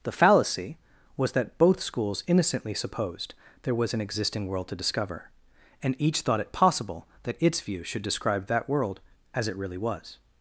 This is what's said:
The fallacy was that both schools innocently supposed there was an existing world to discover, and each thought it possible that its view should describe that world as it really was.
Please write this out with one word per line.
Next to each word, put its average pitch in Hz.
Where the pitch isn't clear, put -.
The 117
fallacy 156
was 131
that -
both 185
schools 104
innocently 156
supposed 95
there 127
was 117
an 113
existing 104
world 92
to 98
discover, 87
and 131
each 151
thought 113
it 104
possible 104
that 120
its 165
view 92
should 104
describe 101
that 117
world 131
as 110
it 95
really 92
was. 101